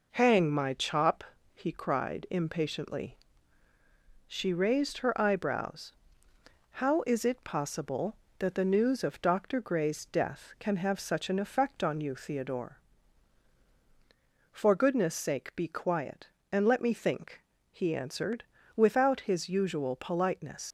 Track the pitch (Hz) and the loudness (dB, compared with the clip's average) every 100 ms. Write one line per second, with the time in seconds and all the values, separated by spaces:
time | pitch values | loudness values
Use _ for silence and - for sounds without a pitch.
0 | _ - 247 214 160 147 135 135 - 156 | _ 4 6 6 6 2 0 -2 -2 4
1 | 160 - - _ _ - 175 - - 135 | 4 2 -10 _ _ -8 -8 -6 -2 0
2 | - 80 - 185 160 170 151 - - 143 | -2 -6 -6 -4 -4 -2 -4 -4 -8 -8
3 | - - _ _ _ _ _ _ _ _ | -10 -14 _ _ _ _ _ _ _ _
4 | _ - _ - 190 175 196 269 285 - | _ -20 _ -4 -2 0 2 2 0 -2
5 | 254 - 208 190 147 113 - - - _ | -2 2 2 2 0 -2 -4 -10 -18 _
6 | _ - - _ - _ _ - 262 320 | _ -20 -20 _ -20 _ _ -2 2 2
7 | - 233 240 254 - 156 143 - 139 135 | 2 2 0 -2 -4 -4 -2 -6 -4 -2
8 | 180 - _ _ 185 185 190 196 240 262 | -2 -6 _ _ -2 0 2 4 4 2
9 | 175 - 180 185 - 262 - 170 151 151 | -2 0 0 0 -2 -4 -2 0 0 -2
10 | - 170 117 147 - - 214 196 196 196 | -4 -2 -2 -4 -20 -8 -4 0 0 -2
11 | - 165 - 190 202 - 269 - 170 151 | -2 -4 -2 -4 -2 0 -2 0 -4 -2
12 | 147 131 - 143 131 127 117 - _ _ | -6 -6 -8 -6 -4 -6 -6 -16 _ _
13 | _ _ _ _ _ _ _ _ _ _ | _ _ _ _ _ _ _ _ _ _
14 | _ _ _ _ _ - 214 190 269 262 | _ _ _ _ _ 0 2 6 4 4
15 | 170 - - 135 - - 165 - - 170 | 0 -2 -4 -4 -4 -6 -6 -4 -2 -2
16 | 131 - - _ _ 202 202 247 240 214 | -4 -12 -20 _ _ 2 2 2 0 0
17 | 180 135 - - _ _ _ - 180 147 | -2 -4 -10 -20 _ _ _ -4 -2 -2
18 | 127 - 165 233 - _ _ - 214 262 | -6 -6 -6 -6 -12 _ _ 2 4 6
19 | 269 262 - 180 - 190 190 165 131 127 | 2 2 -2 -2 -2 -2 -2 -2 -4 -4
20 | - 175 185 - 143 139 - | -4 0 0 -2 -8 -12 -14